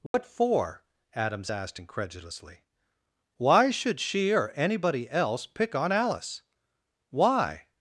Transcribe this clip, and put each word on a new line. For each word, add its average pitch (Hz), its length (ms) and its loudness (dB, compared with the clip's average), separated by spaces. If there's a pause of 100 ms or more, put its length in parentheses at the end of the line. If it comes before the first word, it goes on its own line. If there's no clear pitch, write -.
"What - 220 -2
for?" 160 580 0 (300)
Adams 107 380 -2
asked, 98 320 -6
incredulously. 87 840 -10 (720)
"Why 185 340 6
should 226 280 -4
she 196 320 0
or 165 200 2
anybody 160 580 -2
else 123 380 -2
pick - 280 -4
on 156 160 0
Alice?" 202 520 -2 (680)
"'Why?' 147 560 2 (160)